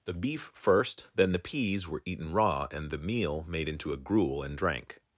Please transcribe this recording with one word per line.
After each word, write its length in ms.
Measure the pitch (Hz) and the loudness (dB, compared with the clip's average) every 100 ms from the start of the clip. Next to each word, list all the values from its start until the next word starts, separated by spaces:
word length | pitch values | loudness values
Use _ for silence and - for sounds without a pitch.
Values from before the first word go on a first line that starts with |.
The 80 | - | -6
beef 340 | 87 120 151 - | -2 -2 -4 -10
first, 560 | - - 95 123 - - | 0 4 6 4 -6 -6
then 220 | - 95 | 2 4
the 100 | 90 | 4
peas 420 | - 147 110 98 | -2 -2 0 0
were 160 | 87 80 | -4 -6
eaten 260 | - 90 78 | -6 -6 -2
raw 360 | 95 107 71 73 | 2 4 2 -2
and 180 | 73 76 | -6 -6
the 80 | 73 | -4
meal 480 | 82 117 82 76 85 | -2 0 0 -2 -4
made 180 | 85 76 | -4 -4
into 240 | 78 78 | -4 -6
a 60 | 71 | -6
gruel 460 | 67 107 78 69 | 2 2 4 0
and 140 | 69 71 | -4 0
drank. 440 | 92 64 - - _ | 0 0 -8 -20 _